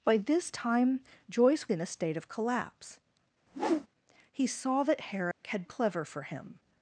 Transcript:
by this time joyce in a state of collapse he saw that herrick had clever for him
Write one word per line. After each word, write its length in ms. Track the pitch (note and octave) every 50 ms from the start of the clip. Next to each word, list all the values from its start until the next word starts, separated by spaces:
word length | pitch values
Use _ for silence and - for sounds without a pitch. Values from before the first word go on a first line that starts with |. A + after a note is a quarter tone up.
| _
by 140 | A3 A3+
this 320 | G#3+ G3+ - D4+ F4 F4 -
time 520 | - - - A#3+ A#3 A#3+ B3+ B3+ C4 C4 - - - - _ -
joyce 400 | - A#3 A#3+ B3+ D#4 D4+ - -
in 100 | G#3 D#3+
a 60 | E3
state 300 | - - _ F3+ D#3+ D#3
of 120 | D#3+ - _
collapse 720 | - - A3 A#3+ B3 A#3 - - _ _ - - - _ _ _ _ _ _ _ _ _ _ _ _ C#4 A4 - E4+ D4+ - _ _ _ _ _ - - - _
he 140 | _ - C4+
saw 360 | A#3 - - - C4 C4 C4+ C#4+
that 280 | C#4+ D4+ - - -
herrick 360 | G#3 F#3+ F3+ F3 - _ - -
had 160 | - G3+ F3
clever 400 | - - - A#3+ G#3 E3+ F3 D3+
for 180 | - - D3
him 360 | C#3 - D3 C3 - - - - _ _ _ _